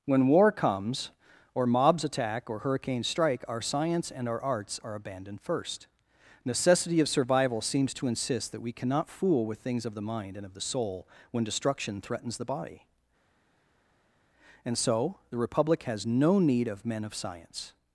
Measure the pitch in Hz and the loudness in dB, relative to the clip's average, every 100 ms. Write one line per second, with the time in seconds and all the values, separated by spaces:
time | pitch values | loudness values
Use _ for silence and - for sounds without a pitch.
0 | - 135 131 160 214 - 135 98 101 131 | 4 4 6 8 6 4 0 0 -4 -6
1 | - _ _ - _ 127 123 120 143 170 | -8 _ _ -20 _ -2 2 6 6 4
2 | 147 - 110 113 - 107 139 135 - 123 | -2 -2 -4 -4 -6 -6 -2 -2 -2 -4
3 | 110 - 160 123 - 117 - 143 165 170 | -2 0 2 0 -4 -6 -2 -2 0 -2
4 | - 131 120 117 135 117 104 - 120 107 | -4 -6 -4 -4 -2 -4 -4 -10 -8 -10
5 | 107 92 95 101 - 160 - - - _ | -10 -12 -12 -12 -4 -4 -4 -12 -16 _
6 | _ _ _ - 131 120 180 175 170 170 | _ _ _ -10 -4 2 4 4 4 2
7 | 147 - 127 131 131 113 - 139 135 - | 4 2 4 4 4 0 0 0 0 -2
8 | 135 113 - 120 - 107 117 - 127 143 | -4 -2 -2 -4 -4 -8 -8 -4 -2 0
9 | - - 190 143 110 107 127 123 113 107 | -2 -2 2 4 2 -4 -4 -4 -4 -6
10 | 104 113 98 98 101 98 - 135 110 92 | -6 -6 -8 -10 -12 -10 -6 -2 -2 -6
11 | - - - 117 110 - 139 139 - 101 | -12 -20 -6 -2 -2 0 0 0 -6 -8
12 | - 120 120 110 117 143 - 82 _ _ | -6 -8 -6 -8 -6 -6 -6 -12 _ _
13 | _ _ _ _ _ _ _ _ _ _ | _ _ _ _ _ _ _ _ _ _
14 | _ _ _ _ - - 123 117 - 113 | _ _ _ _ -20 -10 -4 0 2 2
15 | 147 190 _ 120 120 - 151 165 - 107 | 0 -4 _ -4 0 2 2 2 0 -4
16 | 110 120 151 202 160 123 117 101 113 110 | 0 4 6 6 4 2 0 -4 -6 -6
17 | 107 - 101 87 85 - - _ _ | -6 -8 -8 -10 -14 -16 -16 _ _